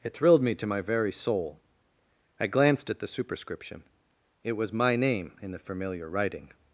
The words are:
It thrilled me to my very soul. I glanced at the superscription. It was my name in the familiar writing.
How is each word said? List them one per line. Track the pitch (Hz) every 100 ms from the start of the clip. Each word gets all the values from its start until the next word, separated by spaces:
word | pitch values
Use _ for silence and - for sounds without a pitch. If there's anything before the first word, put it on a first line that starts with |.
It | 113
thrilled | - 160 160
me | 127
to | 107 107
my | 101
very | 92 113 107
soul. | - - 104 80 73 _ _ _ _ _ _ _ _
I | 101
glanced | 123 143 139 -
at | 104
the | 104
superscription. | - - 85 - 85 - 80 - _ _ _ _ _
It | 113
was | 110 110
my | 110 110 120
name | 135 110 87 -
in | 98
the | 90
familiar | - 95 95 90 80
writing. | 95 101 82 71 - _